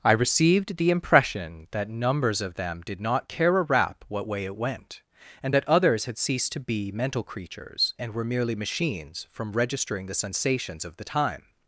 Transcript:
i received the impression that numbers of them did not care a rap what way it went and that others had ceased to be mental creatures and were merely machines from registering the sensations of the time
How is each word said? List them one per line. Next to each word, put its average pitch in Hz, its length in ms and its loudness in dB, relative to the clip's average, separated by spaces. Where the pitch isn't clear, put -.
i 113 100 6
received 165 640 4
the 170 120 2
impression 98 800 2
that 104 160 -4
numbers 117 540 0
of 92 140 -8
them 87 280 -6
did 92 160 -8
not 113 280 -2
care 175 300 0
a 190 40 2
rap 131 460 2
what 104 200 -4
way 101 200 -4
it 98 100 -6
went 110 460 -6
and 139 100 0
that 139 160 4
others 156 380 4
had 120 140 -8
ceased - 340 -2
to 151 60 -4
be 107 320 -2
mental 120 320 -2
creatures - 720 -4
and 117 160 -8
were 113 120 -2
merely 117 320 0
machines 101 760 -4
from 107 200 -6
registering 117 560 0
the 95 60 -6
sensations 98 680 -2
of 82 120 -10
the 107 80 -12
time 139 400 -2